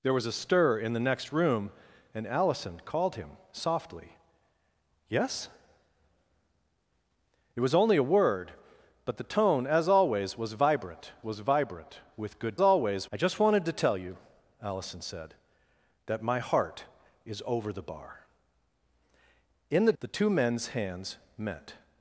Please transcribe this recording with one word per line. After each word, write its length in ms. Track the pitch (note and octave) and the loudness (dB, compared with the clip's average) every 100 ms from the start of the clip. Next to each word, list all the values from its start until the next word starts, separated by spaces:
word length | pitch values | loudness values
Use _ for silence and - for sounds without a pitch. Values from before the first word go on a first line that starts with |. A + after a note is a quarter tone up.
There 100 | C3 | 2
was 120 | C3 | 0
a 60 | A#2 | 0
stir 480 | - - F3+ D#3 A2 | -6 2 4 4 2
in 140 | A2+ | 0
the 60 | A#2 | 0
next 320 | B2 B2+ - | 0 -2 -2
room, 400 | D3+ F3 A2+ G2+ - - - _ | 0 2 2 -2 -12 -20 -20 _
and 120 | A2 | -10
Allison 560 | G#2+ C3+ F#3 C3+ G2 E2+ | -4 0 2 0 -6 -12
called 320 | - D#3 F#3 | -6 -2 -2
him, 220 | A#2 D2 C#2+ _ | -4 -12 -16 _
softly. 680 | - E3 E3 - E2+ - - _ _ _ _ _ _ _ _ _ | -6 -2 -2 -4 -16 -16 -20 _ _ _ _ _ _ _ _ _
"Yes?" 420 | A#2 C4 - - - _ _ _ _ _ _ _ _ _ _ _ _ _ _ _ _ _ _ _ | -2 -2 -6 -12 -18 _ _ _ _ _ _ _ _ _ _ _ _ _ _ _ _ _ _ _
It 60 | - | -2
was 140 | B2+ | 2
only 220 | D#3+ A3 F3+ | 4 6 4
a 140 | B2+ | 4
word, 420 | G3 D#3+ F#2+ E2+ - - - _ _ | 4 4 2 -6 -16 -20 -20 _ _
but 120 | - - | -8 -8
the 60 | |
tone, 440 | B2 - G#3+ C#3 C3 | -2 2 4 2 2
as 200 | D#3+ E3 | 2 4
always, 500 | G3 F3 G#2 G2 - | 4 4 2 -2 -4
was 160 | A2+ | -8
vibrant 580 | G#2+ C#3+ D3 F#2 E2 - - | 2 4 4 -2 -12 -18 -12
was 160 | A2 G#2+ | -8 -4
vibrant 600 | G#2+ C#3+ B2 F2 D#2 - - - | 0 2 0 -6 -14 -20 -20 -10
with 240 | G#2+ - | -10 -6
good 180 | A2+ G2 | -6 2
always. 500 | G3 F#3+ A2 G2 - | 4 4 2 -2 -6
"I 40 | G#2 | -2
just 220 | F3 - | -2 2
wanted 260 | G#3+ G#3+ E3 | 4 4 0
to 60 | |
tell 260 | D#3+ C#3+ G2 | 0 0 0
you," 200 | F2+ F2+ - _ _ _ | -6 -14 -20 _ _ _
Allison 420 | G#2 F#2+ F2+ F2+ | -8 -6 -8 -12
said, 320 | - F2+ D#2+ - _ _ _ _ _ _ - | -12 -12 -14 -18 _ _ _ _ _ _ -6
"that 160 | A2 | -4
my 160 | A2+ B2 | 0 -2
heart 460 | A#2+ D3 F2+ - - _ _ _ | 2 2 2 -6 -20 _ _ _
is 180 | - G#2 - | -14 -10 -4
over 260 | A#2+ G#2+ | -4 -2
the 100 | F#2+ | -8
bar." 440 | D#2+ D#2 C2 - _ _ _ _ _ _ _ _ _ _ _ _ _ _ _ | -10 -12 -14 -18 _ _ _ _ _ _ _ _ _ _ _ _ _ _ _
In 160 | D3+ | 2
the 80 | A3+ D#3 | 4 2
the 80 | A#2+ | -6
two 220 | - G#3 | 0 2
men's 380 | F3+ A#2+ A#2 - | 4 2 0 -4
hands 500 | B2+ G2 F2+ F#2+ - _ - | -4 -4 -4 -10 -14 _ -8
met. 380 | G#2+ D#2 - - _ _ | -6 -6 -14 -20 _ _